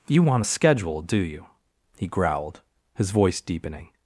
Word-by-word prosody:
"You 165 +4 +5
want 130 -8 +3
a 105 - -2
schedule, 100 - +2
do 85 +7 -2
you?" 80 -6 -5 0.5
he - - -5
growled, 75 +1 -2 0.3
his 100 -3 -2
voice 95 -3 +2
deepening. 80 -2 -9
95 Hz, 165 wpm, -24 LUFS, 80-110 Hz, 0.5 s, You